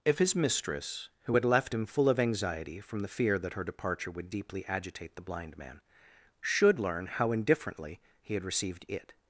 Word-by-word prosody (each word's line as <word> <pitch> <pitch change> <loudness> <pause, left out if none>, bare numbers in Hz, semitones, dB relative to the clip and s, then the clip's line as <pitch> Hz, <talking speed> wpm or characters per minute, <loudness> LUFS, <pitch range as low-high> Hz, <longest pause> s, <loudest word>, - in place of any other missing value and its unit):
If 150 -1 +4
his 185 0 +5
mistress, 145 -9 0
who 120 - +3
had 120 - +6
left 125 0 +4
him 110 -1 -1
full 140 +6 +3
of 130 -1 +5
anxiety 90 -7 -1
from 105 0 -7
the 100 - -5
fear 105 -1 +2
that 90 0 -6
her - - -5
departure 90 - -4
would 90 +1 -10
deeply 95 -1 -7
agitate 90 -3 -6
the 90 - -12
blind 85 -4 -9
man, 70 -1 -15 0.6
should 205 -1 +6
learn 90 -2 -3
how 115 +4 0
indifferently 115 +8 0 0.2
he 105 - -6
had 100 -2 -2
received 95 -1 -2
it! - - -8
100 Hz, 195 wpm, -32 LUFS, 90-120 Hz, 0.6 s, had